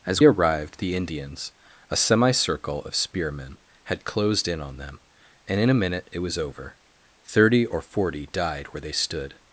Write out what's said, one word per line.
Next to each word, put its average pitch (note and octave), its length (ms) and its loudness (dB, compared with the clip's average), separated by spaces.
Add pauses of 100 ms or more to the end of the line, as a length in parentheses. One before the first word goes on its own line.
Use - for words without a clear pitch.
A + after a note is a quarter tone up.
As F#2+ 200 4
arrived E2 560 4
the F#2 160 -2
Indians, D2+ 560 -6 (380)
a - 80 -2
semicircle A2 880 2
of C2+ 80 -12
spearmen, D2 640 -6 (280)
had - 200 -6
closed G#2 420 0
in E2+ 140 -4
on C#2 160 -10
them, C#2+ 220 -14 (480)
and G2 120 0
in A#2 120 4
a C3 80 4
minute F2+ 320 -2
it F2+ 80 -6
was F2 180 -4
over, C#2 380 -8 (500)
Thirty A2+ 380 6
or E2 180 -2
forty D#2 460 -4
died D#2 400 -4
where D2+ 140 -12
they D2+ 100 -10
stood. - 480 -6 (140)